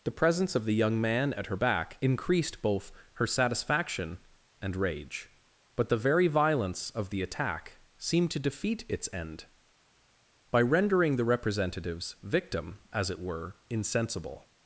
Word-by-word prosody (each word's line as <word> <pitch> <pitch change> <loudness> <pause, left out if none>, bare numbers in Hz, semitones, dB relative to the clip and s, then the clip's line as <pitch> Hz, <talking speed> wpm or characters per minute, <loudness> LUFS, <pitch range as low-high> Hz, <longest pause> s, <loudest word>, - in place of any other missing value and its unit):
The - - -2
presence 175 +3 +3
of 120 - +1
the 110 - +2
young 110 0 +3
man 120 +5 +2
at - - -6
her 95 - -3
back 115 +4 +1
increased 150 +6 +1
both 100 -1 -1 0.2
her - - +1
satisfaction - - +1 0.4
and 95 -1 -4
rage. 90 -6 -4 0.4
But - - 0
the 120 - +4
very 150 +10 +5
violence 150 - +2
of 105 -4 -5
the 95 -1 -3
attack 90 - -4 0.2
seemed 170 -1 +2
to 155 - -2
defeat 155 - -2
its - - -2
end 80 -4 -8 1.0
by 120 - +5
rendering 165 +2 +5
the 120 - +2
representatives 100 -7 -1
victim - - -2
as - - 0
it - - -6
were 90 +1 -7
insensible. 115 0 -2
120 Hz, 145 wpm, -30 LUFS, 95-155 Hz, 1.0 s, very